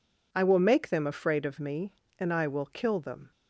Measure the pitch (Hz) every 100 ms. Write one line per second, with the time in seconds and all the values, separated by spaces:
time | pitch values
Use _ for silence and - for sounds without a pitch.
0 | _ _ _ 185 190 185 185 285 - 165
1 | 147 - 165 151 143 139 147 147 202 _
2 | _ _ 175 170 151 143 139 - 240 202
3 | 139 123 139 _